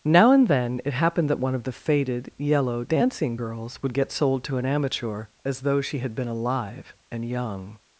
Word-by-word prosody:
Now 175 +11 +8
and 270 -2 +8
then 125 - +1
it 145 - -2
happened 165 +3 +2
that 145 - +1
one 130 +1 -1
of 130 -2 -3
the 130 - -4
faded, 130 -3 -1
yellow 140 -5 +1
dancing 160 - +1
girls 115 0 -8
would 135 -3 -3
get 135 0 0
sold 135 -3 +1
to 135 -3 -3
an 125 - -2
amateur, 130 -6 -2 0.2
as 135 -1 -4
though 140 0 +2
she 140 0 -4
had 125 -3 -5
been 125 +1 -4
alive 120 -1 -4 0.2
and 115 0 -6
young. 110 -5 -6
130 Hz, 205 wpm, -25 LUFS, 120-145 Hz, 0.2 s, Now